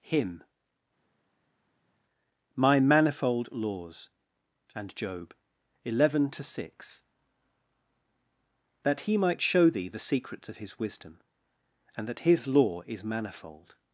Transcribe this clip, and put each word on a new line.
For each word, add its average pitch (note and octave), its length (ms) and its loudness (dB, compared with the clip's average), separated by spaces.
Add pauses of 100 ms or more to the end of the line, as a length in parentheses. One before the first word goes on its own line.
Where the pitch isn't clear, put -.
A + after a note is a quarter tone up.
'him' G2 420 -2 (2250)
My C3+ 240 6
manifold C3+ 720 2
laws"; G2+ 560 -8 (680)
and G2+ 200 -10
(Job F#2 380 -8 (520)
eleven C#3+ 460 2
to C#3 120 -12
six): - 600 -14 (1800)
"That C#3+ 180 0
He G#3 160 0
might F3+ 240 0
show F3 280 6
thee F#2 200 -2
the G#2 100 -10
secrets - 500 -6
of G#2+ 80 -14
His - 220 -14
wisdom, G2+ 400 -8 (760)
and G#2+ 100 -6
that A#2+ 140 -10
His E3+ 260 2
Law A#2+ 340 4
is G2 220 -10
manifold." G2 720 -8 (200)